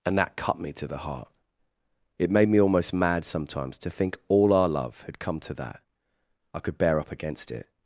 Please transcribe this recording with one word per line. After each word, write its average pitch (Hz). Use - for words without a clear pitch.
And 95
that 92
cut -
me 80
to -
the 71
heart. 73
It 87
made 104
me 107
almost 95
mad 87
sometimes 71
to -
think 92
all 101
our 92
love 69
had -
come 80
to -
that... 60
I -
could -
bear 80
up -
against -
it. 58